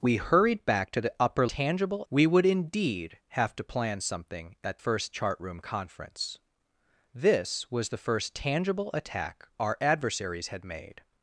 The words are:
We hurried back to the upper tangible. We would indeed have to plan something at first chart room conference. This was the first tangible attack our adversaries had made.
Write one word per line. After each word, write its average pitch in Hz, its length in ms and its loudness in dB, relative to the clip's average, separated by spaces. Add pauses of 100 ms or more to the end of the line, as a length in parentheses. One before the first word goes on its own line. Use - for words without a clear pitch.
We 120 160 4
hurried 208 480 4
back 101 260 2
to 120 100 0
the 113 180 -2
upper 123 280 4
tangible. 185 640 -2
We 143 160 6
would 180 220 6
indeed 165 680 0 (120)
have 117 260 0
to 110 80 -6
plan 110 380 -4
something 87 640 -8
at 98 180 -6
first - 360 -2
chart 98 300 -2
room 87 220 -8
conference. - 760 -8 (760)
This 123 580 0
was 120 180 0
the - 80 -4
first - 360 -2
tangible 185 600 -2
attack 87 540 -6 (120)
our 107 200 -2
adversaries 113 680 0
had 95 180 -10
made. - 360 -12 (220)